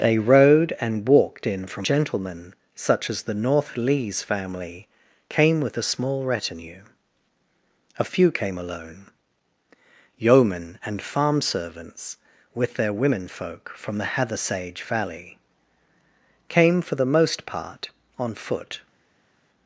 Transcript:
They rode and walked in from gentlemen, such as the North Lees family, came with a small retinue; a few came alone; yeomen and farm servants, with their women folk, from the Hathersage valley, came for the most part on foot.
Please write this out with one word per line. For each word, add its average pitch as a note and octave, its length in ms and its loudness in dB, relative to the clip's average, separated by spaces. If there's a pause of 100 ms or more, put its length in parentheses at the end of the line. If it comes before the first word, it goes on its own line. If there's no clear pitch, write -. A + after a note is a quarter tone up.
They A2+ 160 4
rode C#3 640 6
and A2 260 -2
walked B2 380 4
in F#2+ 220 -2
from F#2+ 200 -8
gentlemen, F#2+ 720 -2 (220)
such - 340 0
as A2 140 -8
the A2+ 100 -4
North B2+ 440 0
Lees A#2+ 440 -2
family, F#2 680 -6 (380)
came D#3+ 320 4
with C3 160 -2
a - 160 -4
small C3+ 300 -4
retinue; F#2+ 640 -6 (1120)
a - 60 0
few F3+ 280 2
came F#2+ 280 -6
alone; F2 480 -10 (1120)
yeomen G#2 680 4
and G#2 160 -4
farm D3 400 0
servants, - 760 -8 (360)
with A#2+ 220 -2
their G#2+ 180 0
women G#2 340 0
folk, - 480 -12
from - 220 -8
the G#2 240 -2
Hathersage F#2+ 640 -6
valley, F2+ 560 -6 (1080)
came E3+ 360 4
for - 100 -6
the C3 160 0
most D#3+ 380 2
part E2+ 420 -12 (300)
on A#2 160 -4
foot. - 460 -8 (840)